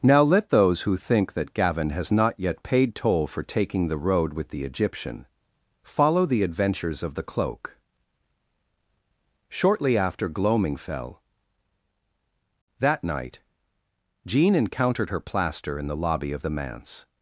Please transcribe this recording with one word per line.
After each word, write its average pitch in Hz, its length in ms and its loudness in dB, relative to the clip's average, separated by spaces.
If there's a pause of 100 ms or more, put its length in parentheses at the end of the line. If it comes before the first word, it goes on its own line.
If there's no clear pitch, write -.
Now 139 200 8
let 180 260 2
those 95 320 4
who 95 160 -2
think 107 360 0
that 78 200 -6
Gavin 80 380 0
has 78 200 -4
not 110 280 2
yet 90 260 -4
paid 131 320 0
toll 85 320 0
for 80 160 -8
taking 95 440 -2
the 78 100 -2
road 82 360 0
with 76 140 -6
the 69 160 -8
Egyptian, 65 640 -6 (580)
follow 165 420 2
the 123 160 0
adventures 87 640 -2
of 71 120 -6
the 82 80 -4
cloak. - 520 -6 (1700)
Shortly 143 480 2
after 92 320 0
gloaming 92 480 2
fell 64 440 -10 (1600)
that 147 240 0
night 67 360 -6 (840)
Jean 160 300 2
encountered 123 540 0
her 87 100 -4
plaster 80 580 -4
in 73 100 -6
the 73 100 -4
lobby 78 340 -2
of 71 120 -6
the 80 100 -4
manse. 65 560 -10 (140)